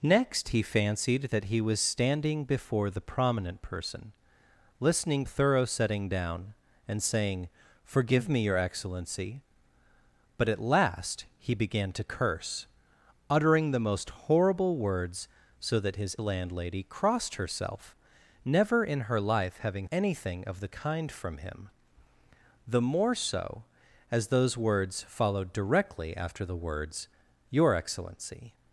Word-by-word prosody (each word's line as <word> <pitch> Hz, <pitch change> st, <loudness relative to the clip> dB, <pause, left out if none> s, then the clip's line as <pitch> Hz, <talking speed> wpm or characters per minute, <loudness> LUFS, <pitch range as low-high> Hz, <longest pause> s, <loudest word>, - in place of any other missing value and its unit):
Next 205 Hz, -, +4 dB
he 115 Hz, -3 st, +2 dB
fancied 115 Hz, +6 st, +1 dB
that 105 Hz, -2 st, 0 dB
he 115 Hz, +3 st, +1 dB
was 110 Hz, -1 st, +1 dB
standing 150 Hz, +6 st, +2 dB
before 120 Hz, -6 st, -1 dB
the 95 Hz, -, -7 dB
prominent 115 Hz, -8 st, -1 dB
person, 120 Hz, -3 st, -8 dB, 0.7 s
listening 150 Hz, -2 st, +2 dB
a 135 Hz, -, -5 dB
thorough 140 Hz, -2 st, +4 dB
setting 105 Hz, -3 st, 0 dB
down, 90 Hz, +2 st, -4 dB, 0.3 s
and 105 Hz, -2 st, -3 dB
saying, 100 Hz, -5 st, 0 dB, 0.4 s
"Forgive 130 Hz, -2 st, +2 dB
me, 135 Hz, -6 st, +2 dB
your 100 Hz, -3 st, +2 dB
excellency!" 90 Hz, +5 st, -4 dB, 0.9 s
but -, -, +2 dB
at -, -, 0 dB
last -, -, +2 dB
he 120 Hz, -, -2 dB
began 105 Hz, -4 st, -1 dB
to 90 Hz, -, -5 dB
curse, -, -, -2 dB, 0.6 s
uttering 155 Hz, +1 st, +6 dB
the 130 Hz, -3 st, +1 dB
most 105 Hz, -3 st, -1 dB
horrible 180 Hz, +2 st, +3 dB
words, 90 Hz, -4 st, -2 dB, 0.3 s
so -, -, +1 dB
that 100 Hz, -2 st, -2 dB
his 100 Hz, -2 st, -5 dB
landlady 90 Hz, -2 st, -4 dB
crossed 220 Hz, -, 0 dB
herself, 90 Hz, -5 st, -6 dB, 0.5 s
never 210 Hz, -, +5 dB
in 145 Hz, -9 st, -2 dB
her 115 Hz, -2 st, 0 dB
life 100 Hz, -4 st, 0 dB
having 100 Hz, -3 st, -5 dB
anything 160 Hz, -, -1 dB
of 95 Hz, -1 st, -8 dB
the 100 Hz, -1 st, -7 dB
kind 150 Hz, -, -4 dB
from 85 Hz, -5 st, -8 dB
him, 95 Hz, +5 st, -13 dB, 1.0 s
the 120 Hz, +1 st, +3 dB
more 180 Hz, -, +3 dB
so 115 Hz, -, -3 dB, 0.5 s
as 115 Hz, -3 st, +1 dB
those 125 Hz, 0 st, +3 dB
words 100 Hz, -4 st, 0 dB
followed 100 Hz, -3 st, -1 dB
directly 100 Hz, -, 0 dB
after 90 Hz, +3 st, -6 dB
the 90 Hz, -1 st, -6 dB
words 80 Hz, -2 st, -6 dB, 0.4 s
"your -, -, +5 dB
excellency." -, -, -7 dB
110 Hz, 135 wpm, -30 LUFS, 95-135 Hz, 1.0 s, uttering